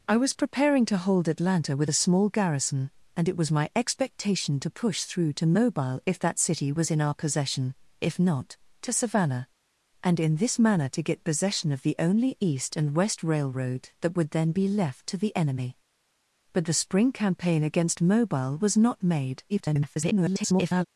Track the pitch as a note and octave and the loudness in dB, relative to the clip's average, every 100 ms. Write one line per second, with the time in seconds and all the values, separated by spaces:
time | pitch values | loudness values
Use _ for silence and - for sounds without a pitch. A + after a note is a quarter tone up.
0 | - A3 C4+ - C#4+ B3 D4 C#4 A3 G3 | 2 0 0 -2 -4 2 2 4 2 0
1 | F3+ F#3+ E3 D#3+ F3 F#3 D3 C#3 D3+ D3 | 2 2 2 0 2 0 0 -2 0 0
2 | - F3+ G#3 A3 F#3 C#3 - C3+ C3+ - | 2 2 2 2 0 0 -2 -4 -4 -10
3 | - - E3+ F3 D#3 D3+ D3+ A3 A#3+ - | -10 -2 -2 0 0 0 0 -2 -2 -4
4 | C4 - G#3 F#3 - C#3+ D#3+ - A#3 D3+ | -4 -4 -2 -2 -2 -4 -4 -4 -4 -2
5 | - - D#3+ C#3+ D#3+ F3+ A#3+ D#3+ C3 C3 | -6 -2 -2 0 2 4 2 0 -4 -4
6 | - F3 E3+ - - D#3+ C#3 D3+ D#3+ D#3 | -4 -2 -2 -2 -2 -2 -2 -2 0 0
7 | D3 D3 D#3 D3+ C#3 - C3 - - _ | 0 -2 -2 -2 -2 -2 -4 -6 -20 _
8 | E3 - F3+ C#3 D#3+ - - _ - - | -4 0 0 0 -6 -18 -20 _ -6 -4
9 | A#3+ A3 E3 B2+ C3 _ _ _ _ _ | 0 0 0 -2 -8 _ _ _ _ _
10 | F3+ E3+ D#3+ D#3 A#3+ - A3+ F#3+ C3+ - | -2 2 2 2 0 4 4 4 0 -4
11 | D#3+ D#3+ - D3+ G3 - D#3 C3+ D#3 - | -4 -4 -2 -2 -2 -2 -2 -2 -2 0
12 | E3 G#3+ C4 - F#3+ C3 - - D3+ D3+ | 2 2 0 0 -2 -2 -4 -2 0 0
13 | G#3 - D#3+ D#3 C#3 B2+ B2+ B2+ - _ | 0 -2 -2 0 -2 -4 -4 -6 -8 _
14 | E3+ F3 D3+ E3 D#3+ F3 G3 G#3 D#3+ - | -2 0 0 0 0 0 0 0 -2 -4
15 | - F#3 G#3+ G3 D3+ C3 B2+ - _ _ | -10 -4 -2 0 -2 -2 -6 -10 _ _
16 | _ _ _ _ _ F#3 E3+ D#3 - F#3+ | _ _ _ _ _ -2 0 -2 0 2
17 | B3+ - G#3 F3 F3 D#3+ D3+ F3 E3+ - | 2 2 -2 0 0 0 2 0 0 2
18 | E3+ G#3+ A3+ C#3+ C3 D3 G#3 G#3+ A#3 - | 2 4 2 0 -2 -2 2 4 2 2
19 | F3 D#3+ C3 C3+ _ G3+ - D3 D3 D#3 | 0 0 -2 -6 _ -4 0 0 0 -2
20 | D#3 G#3 F3 F#3+ G#3+ F#3 F3+ F3+ F3 | 0 2 2 0 2 2 2 0 -2